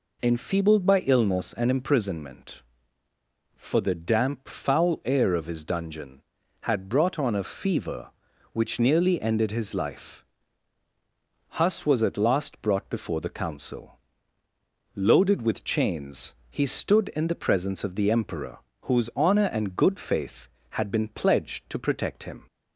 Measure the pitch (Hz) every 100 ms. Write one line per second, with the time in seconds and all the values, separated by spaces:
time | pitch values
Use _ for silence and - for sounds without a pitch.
0 | _ _ 120 120 - 190 196 214 180 196
1 | - 131 107 92 - - 120 131 127 135
2 | 98 82 71 - - - _ _ _ _
3 | _ _ _ _ _ _ - 117 95 85
4 | 87 110 131 143 - - - 143 175 160
5 | 117 139 107 87 80 82 78 87 82 78
6 | 69 67 _ _ _ _ - 104 95 127
7 | 175 - 135 101 92 - 190 160 82 65
8 | 58 _ _ _ _ 113 110 - 120 160
9 | 180 180 113 110 110 110 107 95 73 -
10 | - - _ _ _ _ _ _ _ _
11 | _ _ _ _ _ - 175 - 147 127
12 | 107 - 110 139 - - 107 98 - 113
13 | - 80 82 - 85 71 - 62 53 -
14 | _ _ _ _ _ _ _ _ _ -
15 | 98 143 190 180 113 101 - - 120 82
16 | 69 69 - _ _ - 143 - - 214
17 | 190 - 165 - - 98 95 95 101 92
18 | 101 117 104 82 65 58 _ _ - 123
19 | 110 - 160 202 208 110 104 92 160 190
20 | - 80 69 - - _ _ - 101 107
21 | 110 - 196 123 - - _ 127 - 131
22 | 92 - - 64 - _ _